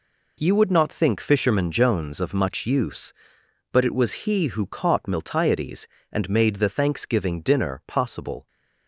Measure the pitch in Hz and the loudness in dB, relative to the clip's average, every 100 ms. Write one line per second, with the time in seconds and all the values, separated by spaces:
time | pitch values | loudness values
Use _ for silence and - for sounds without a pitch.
0 | _ _ _ _ 156 202 196 175 156 - | _ _ _ _ 0 2 4 4 2 2
1 | 151 101 - 147 - 104 87 80 123 92 | 2 2 2 2 4 2 0 2 2 2
2 | 73 73 87 98 95 - 113 139 82 - | -2 -4 -2 0 0 -2 -2 -2 -2 -6
3 | - _ _ _ _ _ _ 127 123 127 | -12 _ _ _ _ _ _ 0 2 0
4 | 120 - - 208 151 95 98 - 180 139 | -2 -2 -2 0 0 -2 -6 -2 0 0
5 | - 87 - 156 170 90 67 - - _ | 0 -4 -2 -2 0 0 -4 -10 -12 _
6 | _ - 95 107 110 101 101 - 143 143 | _ -6 0 2 2 2 -2 0 -2 -2
7 | - 110 90 85 80 139 80 65 - - | -2 0 0 -2 0 0 0 -6 -4 -4
8 | 123 - 69 62 _ _ _ _ | -2 -6 -8 -10 _ _ _ _